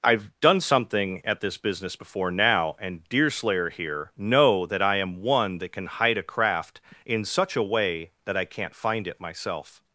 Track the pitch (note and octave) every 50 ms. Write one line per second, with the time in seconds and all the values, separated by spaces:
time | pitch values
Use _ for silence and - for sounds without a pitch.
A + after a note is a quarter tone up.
0 | - A#2+ A#2 G#2+ G2+ G2+ _ _ - D#3 F#3+ F#3+ - - C#3+ B2+ A2+ - - G#2
1 | G2 F#2+ F#2 F2 - A2 G#2+ - - G2 - - - G#2+ F#2+ F2 F#2+ F2+ - -
2 | - - - G2 F#2 F2+ F2+ F#2+ G#2 A#2 A2+ F#2 E2 D#2 D2+ - G#2 F#2 F2+ E2
3 | D#2+ _ A#2+ C3 D#3 D3 - - - A2 G2 F2+ F2 E2 - - F2 D#2 D2 D2
4 | D2 - _ - G2 G#2+ B2 C#3 D3 C3 G#2 F#2 F2+ E2+ G2+ F#2+ G2 G2 G2+ G2
5 | F#2+ F#2 F2+ F2+ G2 A#2+ C#3 B2+ A2 G2 F#2 E2+ F#2 F2+ - G2+ F#2 E2 - -
6 | A2+ A#2 A2+ G2+ F2+ - - - A2+ G#2+ F2+ E2 D#2+ - _ - _ - - -
7 | _ - A#2 A2 G#2 - - - F#3+ F#3 - C3 G#2+ G2 A2 A2 G#2 F#2 E2+ E2
8 | E2 E2+ _ _ _ G#2 G2 F#2+ F#2 - - - G2+ E2+ - - - A2 A2 A2+
9 | G2 F2 D2 _ F2 E2 D#2 - - G#2+ F2 D#2 C#2 - - - _ _